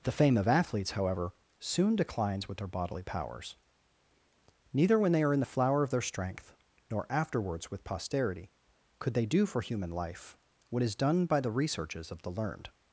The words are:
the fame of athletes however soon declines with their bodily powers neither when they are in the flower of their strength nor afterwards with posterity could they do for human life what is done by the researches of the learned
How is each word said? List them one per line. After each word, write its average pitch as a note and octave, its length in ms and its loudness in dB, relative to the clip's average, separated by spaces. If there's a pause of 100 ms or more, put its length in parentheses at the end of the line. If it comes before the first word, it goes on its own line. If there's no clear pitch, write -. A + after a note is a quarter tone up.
the C3 80 -2
fame C#3 260 6
of G2+ 100 2
athletes A#2+ 440 2
however F#2 420 0 (260)
soon G#3 360 2
declines G2+ 520 -2
with G2 100 -8
their G2 100 -6
bodily F2+ 360 -4
powers A#1+ 520 -6 (1200)
neither F#3+ 240 6
when G3+ 140 4
they D#3+ 100 4
are C#3+ 120 4
in C#3+ 80 4
the C3+ 40 2
flower C3+ 400 2
of C#3 80 0
their B2+ 100 2
strength - 520 -6 (360)
nor G#2 200 -2
afterwards A2+ 600 -2
with - 140 -10
posterity G2+ 680 -4 (500)
could A#2+ 140 -2
they A#2 120 2
do E3+ 200 4
for C3 160 -2
human G2 300 -4
life E2+ 460 -8 (320)
what A#2+ 140 0
is A2+ 120 0
done E3 300 2
by D3+ 160 2
the B2+ 100 -2
researches F2 600 -4
of E2+ 100 -10
the - 80 -6
learned F2+ 400 -4 (240)